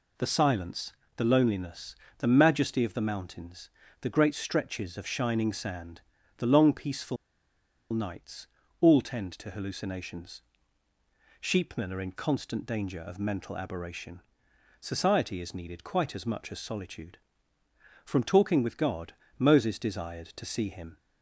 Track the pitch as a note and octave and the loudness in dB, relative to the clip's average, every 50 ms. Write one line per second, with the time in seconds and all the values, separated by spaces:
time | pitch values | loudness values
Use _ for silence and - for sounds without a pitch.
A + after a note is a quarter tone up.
0 | _ _ _ _ B2+ - - - D3+ C#3+ B2+ G2 F2 E2+ - - - - _ _ | _ _ _ _ -2 -2 2 4 4 4 4 2 -2 -6 -8 -10 -10 -12 _ _
1 | _ _ _ - A#2 A2+ B2+ C3 B2+ A#2 G#2 F#2+ F#2 F2 - - - - - _ | _ _ _ 0 2 4 6 6 6 4 2 0 -4 -8 -10 -14 -16 -16 -18 _
2 | - - _ _ - A#2 B2 C#3 D#3 D#3+ D3 D3 C3+ - - C3 A#2+ G#2+ - A#2+ | -20 -20 _ _ 2 6 8 8 8 8 6 4 -2 0 0 0 -2 0 -2 -4
3 | A2 G#2+ G#2 G2 F2+ F2 - - E2+ F2 F2 - - - _ _ _ - _ _ | -4 -2 -4 -4 -8 -10 -12 -12 -14 -12 -14 -18 -20 -20 _ _ _ -20 _ _
4 | - C3 - D3+ D3+ D3+ - - - - - D#3+ - - - - G#2 F2 - G#2 | -8 -2 2 4 2 2 2 -4 -8 -2 -2 -2 -2 -2 -8 -8 -8 -8 -8 -10
5 | F#2+ - - - B2+ A#2 A#2 A2+ A2 A2 G2 - - G#2 F2+ F2 E2 E2+ E2 - | -10 -8 -4 -2 -2 0 0 0 0 0 -2 -4 -6 -8 -8 -8 -10 -14 -16 -18
6 | _ _ _ _ _ _ _ _ B2+ A#2+ C3+ D3+ D#3 D3+ - - - D3 C3 - | _ _ _ _ _ _ _ _ 2 6 6 8 8 6 4 2 -6 -8 -8 -6
7 | - - C3+ - _ _ _ _ _ _ _ _ _ _ _ _ _ _ A2+ A2+ | -8 -8 -10 -10 _ _ _ _ _ _ _ _ _ _ _ _ _ _ -4 -2
8 | G#2+ F2+ E2+ - _ - - - - _ _ _ _ _ _ _ - E3 D#3+ C3 | -2 -4 -6 -12 _ -16 -18 -18 -18 _ _ _ _ _ _ _ 8 8 8 8
9 | - - - A#2 G2+ F#2 - - - G#2+ F2+ G#2 G2 G2 G2 - - G2 F#2+ F#2 | 4 0 -6 -6 -6 -8 -10 -12 -14 -12 -8 -6 -6 -6 -6 -6 -6 -6 -6 -8
10 | F2+ - - F2 E2+ - - - _ _ _ _ _ _ _ _ _ _ _ _ | -8 -10 -12 -12 -14 -14 -20 -20 _ _ _ _ _ _ _ _ _ _ _ _
11 | _ _ _ _ _ _ _ _ - - - F#3 E3+ - - - G#2 F2+ F#2+ F#2 | _ _ _ _ _ _ _ _ -4 2 2 2 2 0 -6 -6 -4 -4 -4 -4
12 | F#2+ F#2 - - - D#3+ C#3+ B2 - - - A2 - - A#2 G#2+ G2+ F#2 F2+ E2+ | -6 -6 -8 -6 -2 -2 -2 -2 -2 -6 -6 -6 -4 -4 -4 -4 -4 -4 -6 -8
13 | E2 F2+ F2+ F#2 G#2 G#2+ G2+ F#2+ - - F#2+ F2+ F#2 F2+ F#2 F2+ F2 E2+ E2+ - | -10 -12 -8 -4 -4 -2 -2 -4 -6 -8 -8 -8 -8 -6 -6 -8 -8 -8 -10 -12
14 | - E2+ F2 F2+ _ _ _ _ _ _ _ _ _ _ _ _ - - B2+ - | -14 -14 -16 -18 _ _ _ _ _ _ _ _ _ _ _ _ -8 -6 -4 0
15 | - F#3 G#3 F3 A2+ - G2+ F2+ F2 - - F#2 E2+ E2 F2 - _ - - F#3 | 2 4 4 4 2 -2 -6 -8 -8 -8 -10 -10 -10 -10 -12 -12 _ -2 0 0
16 | D#3 - - G2 - A#2 A2 - - - - - - - A#2 G#2 F#2 - - - | 0 0 -4 -6 -4 -4 -4 -4 -6 -12 -12 -12 -8 -8 -8 -8 -8 -10 -12 -14
17 | D#2+ F2 - _ _ _ _ _ _ _ _ _ _ _ _ _ _ - - - | -14 -16 -16 _ _ _ _ _ _ _ _ _ _ _ _ _ _ -20 -20 -20
18 | _ - - C#3 A#2 - - F#3+ G3+ - F3+ C#3+ A#2 A#2 - - D#3+ C3+ F#2 E2 | _ 0 0 0 2 6 6 4 6 6 2 2 2 0 -2 0 -2 -2 0 -4
19 | E2+ - - _ _ _ _ _ A#2+ C#3+ D#3 C#3+ G#2+ A2+ G2+ - - A2 F#2 G2 | -8 -12 -16 _ _ _ _ _ 6 6 6 6 6 2 -4 -2 -6 -6 -4 -4
20 | E2+ E2+ E2+ E2+ E2 - - - - - - - A2 F#2+ - F2 E2 E2 E2 _ | -8 -8 -10 -12 -14 -14 -14 -14 -10 -8 -4 -4 -4 -4 -6 -10 -14 -14 -16 _
21 | _ _ _ _ | _ _ _ _